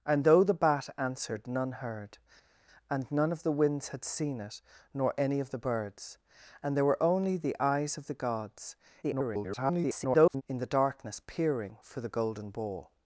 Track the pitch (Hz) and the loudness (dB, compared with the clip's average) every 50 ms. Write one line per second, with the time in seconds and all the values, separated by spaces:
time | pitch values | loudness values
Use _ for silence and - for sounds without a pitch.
0 | _ 147 151 143 139 156 156 180 196 185 190 160 170 156 147 139 - - - - | _ 2 2 4 8 8 8 8 8 4 2 4 4 4 4 2 -2 -8 -6 -4
1 | 135 127 127 - - - 117 104 _ 123 123 131 131 131 123 - 131 117 113 107 | -4 -4 -4 -6 -6 -6 -6 -6 _ -4 -4 -4 -4 -4 -6 -8 -8 -8 -8 -8
2 | 104 101 - _ _ _ - - _ _ _ _ _ _ - - _ _ 143 135 | -10 -14 -18 _ _ _ -20 -20 _ _ _ _ _ _ -20 -20 _ _ -4 -4
3 | 127 - 147 147 151 165 170 156 - 160 147 143 151 147 147 143 - - - 131 | -2 -2 0 0 0 0 -2 -2 -2 -2 2 4 2 2 2 -2 -6 -8 -12 -10
4 | - - - - 156 147 135 117 101 107 - - _ _ - - - _ - 135 | -10 -10 -6 -4 -4 -4 -4 -6 -8 -12 -14 -16 _ _ -20 -20 -20 _ -4 0
5 | 135 127 - - 139 135 139 139 135 131 - 120 - 131 120 113 107 101 - - | 0 0 2 0 0 0 0 -2 -2 -4 -8 -6 -2 -2 -2 -2 -2 -6 -10 -14
6 | - - - _ _ _ _ - - - - - - 147 143 143 139 143 - - | -18 -18 -18 _ _ _ _ -20 -20 -20 -20 -8 -4 -2 2 2 4 4 4 4
7 | 156 170 180 190 190 190 185 180 156 143 - - 135 139 139 143 147 147 - - | 4 2 2 2 0 0 -2 -2 -2 -4 -2 0 0 2 2 0 -2 -4 -6 -10
8 | 139 - 139 - 131 120 117 110 107 101 _ - - - - _ _ _ _ _ | -8 -10 -8 -4 -2 -2 -2 -2 -6 -8 _ -16 -18 -18 -18 _ _ _ _ _
9 | - 147 131 131 135 120 104 101 104 110 101 120 127 135 175 175 165 135 - - | -4 -2 -2 0 -2 -2 -2 -4 -4 -4 -6 -2 -2 0 0 0 0 -2 -2 -2
10 | - 131 127 156 156 - - 135 - - 131 123 123 110 - 135 135 139 131 - | -2 4 6 8 8 6 6 0 -6 -4 -4 -4 -4 0 2 2 2 2 0 -6
11 | - 110 - - _ - - - 165 156 143 120 104 95 110 - _ - - 131 | -12 -12 -12 -12 _ -10 -4 -2 0 0 0 -2 -4 -8 -12 -18 _ -12 -10 -8
12 | 117 113 - 117 113 110 110 107 104 104 98 117 110 104 95 87 - - _ _ | -8 -4 -2 -2 -2 0 -2 -6 -10 -8 -8 -6 -6 -4 -6 -8 -10 -14 _ _
13 | _ | _